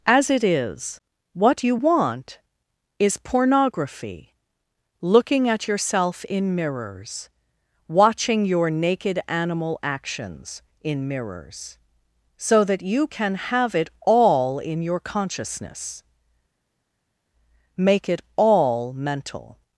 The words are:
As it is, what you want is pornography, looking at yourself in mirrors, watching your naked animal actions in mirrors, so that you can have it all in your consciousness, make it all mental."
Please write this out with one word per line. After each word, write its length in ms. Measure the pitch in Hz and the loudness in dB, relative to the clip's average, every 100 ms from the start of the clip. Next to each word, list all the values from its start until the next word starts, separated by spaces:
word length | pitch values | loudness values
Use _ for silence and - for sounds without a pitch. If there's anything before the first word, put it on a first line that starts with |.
As 260 | - 254 277 | 6 4 4
it 120 | 269 | 2
is, 560 | 208 156 117 71 - - _ _ _ | 4 2 0 -6 -14 -16 _ _ _
what 300 | 175 180 - | 2 2 4
you 140 | 247 | 0
want 640 | 240 294 339 143 120 - - _ _ _ _ _ _ | 2 2 2 2 -2 -12 -20 _ _ _ _ _ _
is 160 | 202 - | -2 -2
pornography, 1160 | - 254 254 269 269 180 143 - 107 85 - _ _ _ _ _ _ _ | -2 2 4 4 2 -2 -6 -8 -12 -12 -18 _ _ _ _ _ _ _
looking 460 | 175 220 - 277 247 | 4 4 4 0 2
at 180 | 220 - | 0 -2
yourself 580 | 208 - 196 180 - - | -4 -2 0 0 -4 -6
in 280 | 196 196 | -2 -2
mirrors, 760 | 180 156 131 107 95 110 - - _ _ _ _ _ - | -2 -2 -4 -8 -12 -14 -16 -16 _ _ _ _ _ -2
watching 580 | 165 214 214 - 220 202 | 4 4 4 0 0 2
your 240 | 175 165 | 2 2
naked 480 | 156 170 185 202 180 - | 0 0 0 -2 -4 -4
animal 520 | 170 170 165 160 160 | -4 -2 -2 -4 -4
actions 800 | 143 135 - - 104 69 64 - _ _ | -6 -6 -8 -10 -10 -12 -16 -18 _ _
in 260 | 156 143 135 | -6 -4 -4
mirrors, 720 | 135 110 87 69 - - - _ _ _ _ _ _ | -6 -6 -10 -14 -18 -18 -20 _ _ _ _ _ _
so 280 | - 220 | 2 4
that 160 | 202 190 | 4 0
you 280 | 180 247 302 | -2 -2 -2
can 280 | - 202 | -2 -2
have 400 | 190 - 247 247 | -2 -2 0 0
it 140 | 170 160 _ | 0 -2 _
all 560 | - 233 226 143 127 135 | 4 6 6 4 0 -2
in 240 | - 160 | -4 -4
your 180 | 165 180 | -2 -4
consciousness, 1000 | - 208 196 - 110 - 101 - - - _ _ _ _ _ _ _ _ _ _ _ _ _ _ _ _ _ - | -4 -4 -4 -6 -8 -10 -12 -12 -14 -14 _ _ _ _ _ _ _ _ _ _ _ _ _ _ _ _ _ 0
make 320 | 190 196 - | 2 2 0
it 120 | 170 _ - | -4 _ 0
all 560 | 220 202 135 120 120 | 4 4 4 0 -4
mental." 680 | 135 143 143 - 80 58 - _ | -6 -6 -6 -8 -14 -14 -20 _